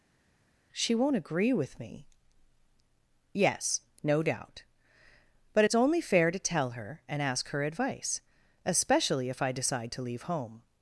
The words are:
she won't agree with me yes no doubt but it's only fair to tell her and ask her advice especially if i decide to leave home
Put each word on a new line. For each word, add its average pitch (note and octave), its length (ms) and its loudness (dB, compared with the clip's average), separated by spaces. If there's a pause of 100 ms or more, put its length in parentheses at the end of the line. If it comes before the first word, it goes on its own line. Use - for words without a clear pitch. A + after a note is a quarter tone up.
(720)
she - 220 -2
won't C4 220 2
agree F#3 360 0
with D#3 280 -2
me - 260 -14 (1300)
yes - 500 0 (200)
no D3 200 2
doubt B2 420 -4 (880)
but G#3+ 100 6
it's G#3+ 140 4
only D4+ 260 4
fair E3+ 300 4
to F#3 80 -8
tell C#3 320 0
her A#2+ 360 -10
and D3 140 -2
ask C3 280 -2
her C#3+ 140 -2
advice - 580 -4 (440)
especially E3 640 2
if B2+ 120 -6
i C3 100 0
decide B2 400 -4
to C3+ 100 -8
leave A#2+ 220 -6
home A#2 400 -8 (180)